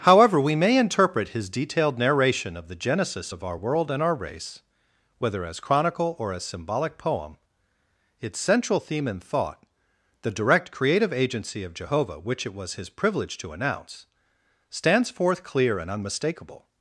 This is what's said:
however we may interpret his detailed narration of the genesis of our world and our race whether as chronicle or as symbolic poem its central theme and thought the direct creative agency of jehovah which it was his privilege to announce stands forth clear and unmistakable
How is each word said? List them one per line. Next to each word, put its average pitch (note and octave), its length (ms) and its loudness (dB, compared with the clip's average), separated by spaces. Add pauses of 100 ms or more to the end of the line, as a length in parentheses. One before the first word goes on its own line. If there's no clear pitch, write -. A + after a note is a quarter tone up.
however F#3+ 400 8
we D3+ 140 2
may G#3 240 4
interpret F#3 500 2
his G2+ 220 -4
detailed D3 480 0
narration B2+ 580 2
of E2+ 120 -14
the F2 120 -12
genesis C3 520 -2
of F2+ 120 -12
our F2 140 -6
world C#3 340 -2
and C#3+ 140 -2
our E3 120 2
race E2 460 -12 (560)
whether G2+ 260 -2
as E2 160 -8
chronicle E3 600 0
or G2+ 160 -4
as F2 100 -8
symbolic G#2 540 -6
poem F#2 400 -4 (840)
its - 180 -10
central G#3 400 0
theme D3+ 280 -4
and G2 160 -6
thought F#2+ 420 -4 (560)
the A2+ 100 -2
direct B2+ 400 2
creative C3 420 0
agency B2 500 -4
of F2 100 -10
jehovah F#2 460 -4
which A2 260 -6
it G#2 80 -8
was F#2+ 220 -10
his F#2 160 -12
privilege F3 480 -2
to D#2+ 140 -12
announce G#2 520 -6 (640)
stands G#3 400 2
forth F3+ 340 0
clear B2 360 2
and E2 100 -6
unmistakable G2+ 760 -6 (140)